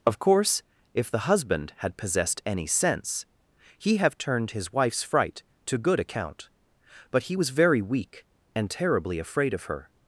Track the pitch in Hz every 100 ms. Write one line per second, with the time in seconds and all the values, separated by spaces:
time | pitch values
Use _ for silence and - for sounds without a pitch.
0 | - 107 190 196 208 - _ _ _ -
1 | 120 113 123 202 113 82 73 - 98 -
2 | 101 90 85 - - 95 80 - 180 98
3 | - - - _ _ _ - _ 196 214
4 | 165 - - 123 113 107 90 131 127 -
5 | - 151 90 - _ _ - 127 135 170
6 | 90 120 80 - - _ _ _ _ -
7 | - 127 - 185 147 131 170 131 98 131
8 | 92 - _ _ _ 110 104 - 180 113
9 | 85 85 - - 139 95 - 71 - _